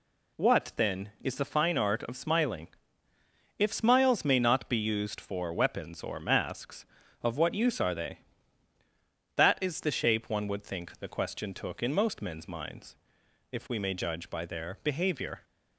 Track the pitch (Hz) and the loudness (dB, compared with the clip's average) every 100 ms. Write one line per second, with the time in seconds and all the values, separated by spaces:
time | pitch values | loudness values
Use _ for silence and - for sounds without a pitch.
0 | _ _ _ - 202 226 - - 110 92 | _ _ _ 0 4 4 2 0 0 0
1 | 104 _ 131 - 139 151 165 156 104 110 | -6 _ -6 -4 -2 0 2 2 2 2
2 | - 131 - 165 143 82 80 _ _ _ | -2 -8 0 2 2 -2 -8 _ _ _
3 | _ _ _ _ _ _ 208 - 220 254 | _ _ _ _ _ _ 0 2 6 6
4 | 262 226 147 131 120 127 - 117 107 104 | 6 4 4 4 4 2 2 -2 0 0
5 | 104 - - 92 87 87 131 - 82 85 | -2 -6 -6 -4 -2 2 0 0 -8 -8
6 | 87 82 82 127 71 - - - - - | -8 -6 0 0 0 -8 -12 -18 -20 -20
7 | _ _ 120 123 170 185 240 - 92 85 | _ _ -2 2 0 2 0 2 0 0
8 | 80 - _ _ _ _ _ _ _ _ | -6 -8 _ _ _ _ _ _ _ _
9 | _ _ _ - 165 - 185 160 156 - | _ _ _ 4 4 4 -4 -2 -2 0
10 | 120 113 - 104 104 101 - - 87 - | 0 0 0 -2 0 -4 -4 -8 -8 -10
11 | 98 - 95 - 98 92 92 87 120 160 | -8 -4 -4 -4 -8 -6 -8 -4 -2 0
12 | 220 - 98 80 - 85 76 82 - - | -2 -2 -6 -6 -8 -8 -8 -12 -18 -20
13 | _ _ _ _ _ 123 - 113 98 92 | _ _ _ _ _ -10 -4 -2 -2 -2
14 | 90 82 - 82 85 85 82 92 151 139 | -4 -4 -6 -6 -6 -6 -6 -4 -4 -2
15 | 190 165 73 78 _ _ _ | -2 -2 -6 -8 _ _ _